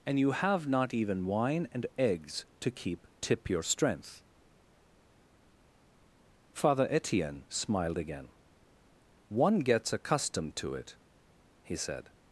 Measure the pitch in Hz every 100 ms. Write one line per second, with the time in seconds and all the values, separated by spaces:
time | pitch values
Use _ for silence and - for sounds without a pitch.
0 | - 139 139 131 190 196 147 131 127 117
1 | 104 92 92 104 123 160 165 123 117 -
2 | 127 87 78 - - _ 123 - 92 85
3 | - _ - 117 - 85 - - 147 78
4 | - - _ _ _ _ _ _ _ _
5 | _ _ _ _ _ _ - _ _ _
6 | _ _ _ _ _ - 156 135 131 156
7 | - 101 76 71 - - - 101 85 85
8 | 78 71 65 - _ _ _ _ _ _
9 | _ _ _ 107 170 214 127 113 - 107
10 | - 147 - - 78 - 76 67 - -
11 | _ _ _ _ _ _ - 85 - 65
12 | - - _